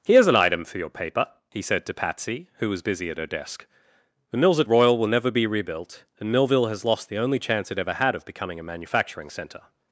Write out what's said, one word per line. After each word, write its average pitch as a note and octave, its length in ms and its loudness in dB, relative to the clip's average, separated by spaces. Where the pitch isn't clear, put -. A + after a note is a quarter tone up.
"Here's A#3 240 8
an D3 80 6
item F2 300 4
for - 120 -12
your E2+ 120 -6
paper," - 380 -4
he G#2 120 -8
said F#2+ 240 -2
to F2+ 80 -6
Patsy, A2 540 -6
who A2 120 -4
was F#2+ 120 -4
busy F2+ 280 -4
at D#2 80 -8
her D#2+ 100 -8
desk. - 400 -10
"The A2+ 60 -4
mills E3 220 4
at B2 100 0
Royal A#2+ 300 6
will A2+ 120 0
never A#2+ 220 0
be A2+ 160 0
rebuilt, F2+ 580 -6
and G#2+ 100 -6
Millville B2+ 360 2
has G#2+ 180 -6
lost A2+ 240 0
the G#2 100 -6
only C3 200 -2
chance G#2+ 320 -2
it F#2+ 80 -4
ever F2+ 160 -4
had C3 200 0
of - 100 -10
becoming F2+ 360 -10
a - 20 -12
manufacturing E2+ 680 -6
center. - 320 -14